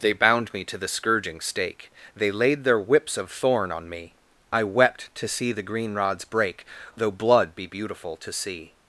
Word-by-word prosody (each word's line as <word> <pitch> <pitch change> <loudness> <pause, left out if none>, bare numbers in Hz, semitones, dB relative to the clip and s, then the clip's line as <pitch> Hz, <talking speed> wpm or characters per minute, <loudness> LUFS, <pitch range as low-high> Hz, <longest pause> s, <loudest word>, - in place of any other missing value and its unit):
They 105 - +4
bound 110 +2 +5
me 100 -2 -5
to - - -7
the - - -5
scourging 110 -7 0
stake, - - -4 0.2
They 105 -1 +1
laid 130 +7 +2
their 130 - +5
whips 100 - +2
of - - -6
thorn 120 -8 +1
on 85 0 -7
me; 85 0 -13 0.4
I 115 0 +3
wept 120 +5 +3
to - - -5
see 120 -1 -1
the 110 -3 -6
green 110 +2 -5
rods 100 -3 -1
break, - - -1 0.3
Though 105 - 0
blood 110 -4 +4
be 95 - -9
beautiful 100 +4 -9
to - - -12
see. 80 -2 -6
105 Hz, 195 wpm, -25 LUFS, 95-115 Hz, 0.4 s, bound